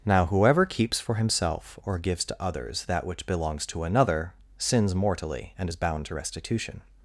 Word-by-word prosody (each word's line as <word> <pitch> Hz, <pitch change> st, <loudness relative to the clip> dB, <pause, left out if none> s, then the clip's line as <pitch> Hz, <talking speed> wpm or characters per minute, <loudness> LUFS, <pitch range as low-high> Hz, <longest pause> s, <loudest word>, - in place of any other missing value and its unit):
Now 95 Hz, -4 st, +6 dB
whoever 105 Hz, -, +6 dB
keeps 115 Hz, -10 st, 0 dB
for 120 Hz, -, -2 dB
himself 110 Hz, 0 st, 0 dB
or 100 Hz, -3 st, -3 dB
gives 90 Hz, 0 st, -1 dB
to -, -, -8 dB
others -, -, -4 dB
that -, -, -1 dB
which -, -, -7 dB
belongs 80 Hz, -4 st, -2 dB
to 80 Hz, -, -5 dB
another, 90 Hz, -4 st, +2 dB, 0.2 s
sins 105 Hz, -7 st, +3 dB
mortally 95 Hz, -2 st, -2 dB
and 90 Hz, -2 st, -4 dB
is 85 Hz, 0 st, -6 dB
bound 80 Hz, -4 st, -2 dB
to -, -, -8 dB
restitution. 115 Hz, -2 st, -5 dB
95 Hz, 180 wpm, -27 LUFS, 85-110 Hz, 0.2 s, Now